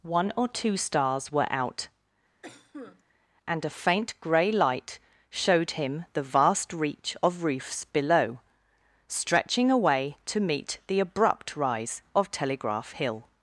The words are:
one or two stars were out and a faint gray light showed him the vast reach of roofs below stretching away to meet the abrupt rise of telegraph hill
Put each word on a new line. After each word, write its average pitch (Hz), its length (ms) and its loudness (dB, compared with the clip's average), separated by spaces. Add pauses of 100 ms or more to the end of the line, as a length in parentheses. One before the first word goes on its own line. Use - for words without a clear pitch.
one 170 320 0
or 247 120 0
two 214 300 -2
stars 135 540 0
were 143 200 4
out - 380 -4 (1600)
and 160 160 -2
a 156 60 -4
faint 196 500 -2
gray 165 320 2
light 139 480 0 (300)
showed 170 420 2
him 147 400 -4
the 151 100 -2
vast 143 520 4
reach 156 500 -6
of 175 200 2
roofs 135 420 -4
below 139 540 2 (680)
stretching - 640 0
away 143 460 2 (100)
to - 140 -2
meet - 480 -4
the 190 100 0
abrupt 196 580 0
rise 123 460 -4 (140)
of 196 160 0
telegraph 127 600 -4
hill 117 340 -6 (160)